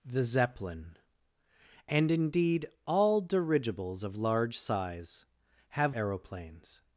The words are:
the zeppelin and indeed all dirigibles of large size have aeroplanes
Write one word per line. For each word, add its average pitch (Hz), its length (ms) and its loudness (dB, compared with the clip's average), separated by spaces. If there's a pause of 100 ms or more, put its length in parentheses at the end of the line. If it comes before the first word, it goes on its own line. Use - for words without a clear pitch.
the 127 200 -2
zeppelin 101 720 -2 (880)
and 151 220 2
indeed 165 580 2 (200)
all 208 340 4
dirigibles 117 840 0
of 101 140 -6
large 113 400 2
size 90 680 -4 (440)
have 147 260 -2
aeroplanes 95 880 -6 (140)